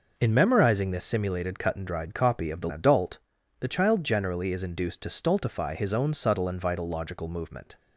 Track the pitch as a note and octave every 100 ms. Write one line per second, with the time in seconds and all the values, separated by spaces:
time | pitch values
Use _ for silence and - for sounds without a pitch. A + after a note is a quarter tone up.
0 | _ _ A#2 A2+ G3+ B3 B2+ G2+ F#2+ F2+
1 | - A2+ G2+ F2+ F2+ F#2+ - - F#2 E2
2 | E2 - B2+ A#2 D#2+ E2 C#2 D2 C3 C3
3 | F2+ - _ _ _ _ B2+ - G3 A3
4 | C#3+ G#2+ F#2+ F2 F#2+ F2+ F2+ E2+ F2 -
5 | - - E3 G3 A2+ - D2 D#2+ G2+ G#2+
6 | D3 D3+ A#2 G2+ F2+ F2+ F2+ F2 E2+ E2
7 | E2 F2 E2 E2+ E2 A#1+ - - _